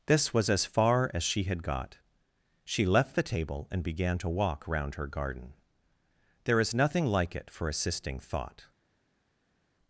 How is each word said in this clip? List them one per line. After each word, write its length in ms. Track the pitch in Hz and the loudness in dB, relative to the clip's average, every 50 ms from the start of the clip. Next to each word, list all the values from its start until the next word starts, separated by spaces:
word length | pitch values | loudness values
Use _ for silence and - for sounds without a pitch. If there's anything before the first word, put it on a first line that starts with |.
| _ | _
This 260 | - 151 151 - - - | 4 4 4 4 2 2
was 160 | 117 104 - | 2 4 4
as 160 | 104 90 - | 2 2 0
far 460 | - - 113 110 117 120 127 127 - - | 0 2 2 4 4 4 2 0 0 -2
as 100 | 85 - | -4 -2
she 200 | - - 104 92 | -2 -2 -2 -2
had 200 | 92 95 85 82 | -2 -4 -4 -4
got. 340 | 80 69 65 67 - - _ _ _ _ _ _ _ _ _ _ _ _ _ _ | -4 -4 -4 -6 -8 -14 _ _ _ _ _ _ _ _ _ _ _ _ _ _
She 200 | - - - 107 | -6 -2 0 2
left 300 | 92 95 117 - - - | 6 6 4 4 4 0
the 80 | 180 156 | -2 -2
table 440 | - - 82 80 73 73 73 - - | 0 -2 -4 -2 -2 -6 -8 -8 -4
and 120 | 98 92 82 | -4 -4 -2
began 340 | 87 80 80 90 90 90 90 | -4 -2 -2 0 0 0 -2
to 100 | - 85 | -2 -2
walk 380 | 82 92 104 92 71 - - | 0 0 0 -2 -2 -6 -6
round 280 | - 80 76 71 71 69 | -4 -4 -2 -2 -4 -6
her 120 | - 73 | -6 -8
garden. 460 | 69 - 76 71 67 64 65 62 62 - _ _ _ _ _ _ _ _ _ _ _ _ _ _ _ _ _ _ | -6 -4 -4 -4 -4 -6 -8 -12 -16 -18 _ _ _ _ _ _ _ _ _ _ _ _ _ _ _ _ _ _
There 140 | - 117 113 | 2 4 4
is 140 | 110 - - | 4 2 2
nothing 320 | 120 139 151 - 180 160 | 2 2 2 2 0 2
like 300 | 127 101 95 87 85 - | 2 2 2 2 0 -4
it 140 | - - - | -10 -10 -10
for 200 | - - 87 80 | -8 -4 -4 -2
assisting 500 | 76 - - 90 82 - - 71 67 64 | -2 -2 -2 -2 -4 -4 -6 -8 -8 -8
thought. 460 | - - - 73 60 - - - - _ _ _ _ _ _ _ _ _ _ _ _ _ _ _ _ _ _ _ _ _ _ _ _ | -8 -6 -6 -6 -6 -6 -12 -20 -20 _ _ _ _ _ _ _ _ _ _ _ _ _ _ _ _ _ _ _ _ _ _ _ _